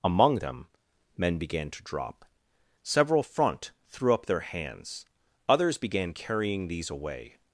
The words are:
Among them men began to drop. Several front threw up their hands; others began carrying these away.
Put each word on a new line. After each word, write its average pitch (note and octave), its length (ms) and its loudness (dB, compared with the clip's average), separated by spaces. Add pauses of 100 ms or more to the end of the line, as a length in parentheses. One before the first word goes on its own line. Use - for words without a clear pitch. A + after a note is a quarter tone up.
Among G#2+ 340 6
them C2+ 320 -6 (500)
men F2 220 0
began D#2 320 -4
to - 120 -16
drop. C2 420 -8 (580)
Several D3 400 4
front B2 500 -2 (180)
threw B2 240 4
up A2+ 120 2
their F2 160 0
hands; C#2+ 640 -10 (420)
others D#3 300 4
began F#2+ 360 -2
carrying G2+ 540 -2
these E2+ 220 -6
away. C#2 480 -10 (160)